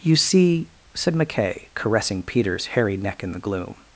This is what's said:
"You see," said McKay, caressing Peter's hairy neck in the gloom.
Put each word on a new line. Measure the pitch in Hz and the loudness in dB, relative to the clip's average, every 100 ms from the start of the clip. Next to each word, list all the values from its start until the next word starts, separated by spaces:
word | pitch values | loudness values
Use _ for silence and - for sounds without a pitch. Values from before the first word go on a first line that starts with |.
"You | 165 | 4
see," | 156 - 185 180 165 - - - | 2 4 4 4 2 -4 -16 -16
said | - - | -4 -2
McKay, | 160 156 - 98 - - | 0 0 0 -2 -4 -10
caressing | - 107 110 - 95 | -6 0 0 0 -6
Peter's | - 123 101 90 - | -2 0 0 -2 -2
hairy | - 107 95 | 0 0 -2
neck | 98 - | -6 -6
in | 95 | -10
the | 87 | -8
gloom. | 104 95 90 - - | -6 -6 -6 -14 -20